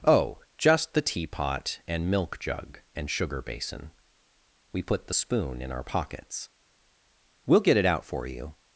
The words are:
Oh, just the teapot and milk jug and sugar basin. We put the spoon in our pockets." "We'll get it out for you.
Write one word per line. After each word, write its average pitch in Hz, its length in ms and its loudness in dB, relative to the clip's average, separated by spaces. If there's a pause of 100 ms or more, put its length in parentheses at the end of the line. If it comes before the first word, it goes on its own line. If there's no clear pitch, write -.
Oh, 82 360 4 (180)
just - 380 4
the 156 80 4
teapot - 840 -4
and 82 220 -2
milk 95 300 0
jug - 400 -8 (160)
and 73 140 -6
sugar 69 320 -4
basin. - 500 -10 (800)
We 92 120 -2
put - 240 -2
the - 60 -6
spoon 69 500 -2
in 64 100 -6
our 64 120 -6
pockets." - 680 -6 (960)
"We'll 175 160 6
get 165 160 6
it 95 80 4
out 85 200 2
for 64 220 -6
you. 65 280 -10 (220)